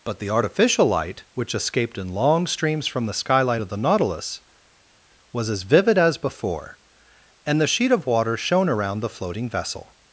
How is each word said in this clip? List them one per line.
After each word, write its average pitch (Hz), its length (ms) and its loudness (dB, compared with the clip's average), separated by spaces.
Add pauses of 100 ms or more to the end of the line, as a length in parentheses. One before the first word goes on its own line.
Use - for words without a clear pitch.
But 107 160 -6
the 101 100 -4
artificial 117 580 2
light, 87 380 -2 (100)
which 123 180 -4
escaped 117 440 -2
in 95 120 -8
long 147 380 2
streams 156 400 -2
from 120 180 -2
the 104 80 -4
skylight 127 480 2
of 101 100 -6
the 101 80 -6
"Nautilus" 120 640 0 (920)
was 113 180 -4
as 98 120 -2
vivid 185 360 6
as 165 180 4
before, - 640 -6 (680)
and 151 160 2
the 151 60 4
sheet 247 260 0
of 190 140 0
water 113 300 2
shone 185 320 0
around 104 320 -2
the 113 80 -4
floating 101 400 -6
vessel. 85 440 -6 (200)